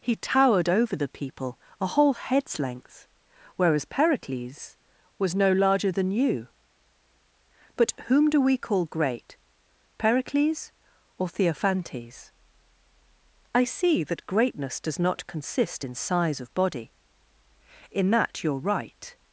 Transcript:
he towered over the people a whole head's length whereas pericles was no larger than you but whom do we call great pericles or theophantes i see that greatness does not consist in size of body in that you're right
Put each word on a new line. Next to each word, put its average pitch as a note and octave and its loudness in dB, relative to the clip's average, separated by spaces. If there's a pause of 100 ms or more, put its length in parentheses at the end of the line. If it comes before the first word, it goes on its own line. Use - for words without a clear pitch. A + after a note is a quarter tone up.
he A#3 0
towered A#3+ 4
over G#3 2
the C#3+ -2
people C3 -8 (200)
a F#3+ 0
whole D4 4
head's - -2
length B2+ -8 (480)
whereas D#3+ 2
pericles C#3 -2 (440)
was F3+ 0
no G3 4
larger G3 2
than F#3 0
you G3 0 (1300)
but - 2 (140)
whom D4+ 4
do D4 4
we C4 4
call F#3+ 0
great D3 -4 (640)
pericles C#4 0 (480)
or F3+ -2
theophantes F3 -2 (1200)
i B3+ 4
see B3 0
that - -6
greatness F#3+ -2
does - -6
not F3 -2
consist - -4
in B2 -8
size E3+ -2
of - -14
body F3 -2 (1000)
in F#3+ 2
that - 0
you're C#3 -2
right - -6 (160)